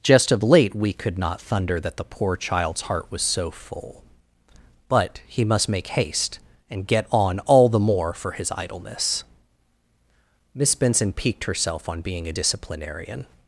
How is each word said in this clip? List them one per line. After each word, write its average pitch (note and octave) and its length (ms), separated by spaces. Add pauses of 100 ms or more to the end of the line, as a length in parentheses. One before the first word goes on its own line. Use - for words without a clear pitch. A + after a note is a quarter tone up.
Just - 280
of G#2+ 120
late B2 320
we G#2 180
could - 240
not F2+ 240
thunder F#2 380
that - 180
the - 60
poor F#2+ 320
child's E2+ 460
heart - 300
was - 100
so E2+ 300
full; - 520 (840)
but A2 400
he - 160
must G#2+ 260
make F#2+ 180
haste, - 520 (300)
and G2+ 180
get A2 240
on G2 280
all B2+ 300
the A2 100
more F#2 340
for - 180
his - 200
idleness." - 720 (1300)
Miss C#3 220
Benson A2+ 380
piqued - 320
herself - 440
on E2 120
being E2+ 260
a D#2+ 60
disciplinarian. E2 960 (220)